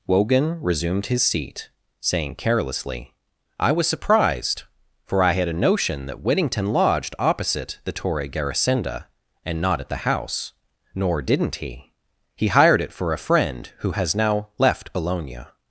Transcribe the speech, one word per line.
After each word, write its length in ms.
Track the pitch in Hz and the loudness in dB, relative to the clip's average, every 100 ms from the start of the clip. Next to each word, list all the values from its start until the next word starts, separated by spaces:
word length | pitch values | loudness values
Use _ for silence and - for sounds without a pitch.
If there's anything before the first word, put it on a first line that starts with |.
| - | 4
Wogan 540 | 92 107 127 156 170 | 2 4 2 2 -2
resumed 460 | 110 80 85 98 - | 0 0 0 -2 0
his 160 | 123 | 0
seat, 460 | - - 69 - - _ _ _ | 0 -2 -4 -12 -16 _ _ _
saying 360 | - 87 71 | -2 -2 -4
carelessly, 760 | 67 110 117 69 - 67 62 60 _ _ _ _ - | -4 0 0 0 -4 -6 -8 -10 _ _ _ _ -2
"I 120 | 101 | 0
was 160 | 160 160 | 2 0
surprised, 760 | - - 214 110 65 - - - _ _ _ | -4 2 4 4 0 -4 -6 -10 _ _ _
for 160 | - 98 | -2 2
I 120 | 90 | 4
had 140 | 87 87 | 4 0
a 60 | |
notion 520 | 82 131 208 - 71 67 | 2 2 2 0 -4 -6
that 140 | 64 | -4
Whittington 520 | 90 165 151 - 98 | 0 0 0 0 0
lodged 420 | 135 175 78 - - | 2 2 2 -2 -2
opposite 600 | 131 175 - 73 65 - | -2 0 -2 -4 -6 -8
the 80 | - | -8
Torre 360 | - 95 78 71 | -4 -2 -2 -2
Garisenda, 800 | 80 71 - - 131 87 60 - _ _ _ | -2 -2 0 0 0 -2 -6 -12 _ _ _
and 160 | 85 82 | -6 -2
not 180 | 92 80 | 0 0
at 100 | 69 | -2
the 80 | 67 | -4
house." 560 | 131 107 60 - - _ _ _ _ | -2 -2 -4 -8 -8 _ _ _ _
"Nor 260 | 95 92 80 | -2 0 0
didn't 340 | 67 143 170 | 2 0 0
he. 380 | - 71 60 - _ _ _ _ | -4 -8 -10 -18 _ _ _ _
He 120 | - 107 | -2 2
hired 340 | 123 165 117 | 6 6 6
it 100 | 78 | 0
for 220 | - 87 | -2 -2
a 40 | 78 | -2
friend 520 | - 170 87 64 - - | 0 0 2 -4 -12 -6
who 120 | 101 | -4
has 240 | 92 85 | -2 0
now 340 | 104 110 104 104 - | 0 2 0 -4 2
left 340 | 127 - - | 2 2 -6
Bologna." 520 | 92 82 90 71 60 - _ _ | -4 -2 -2 -4 -10 -14 _ _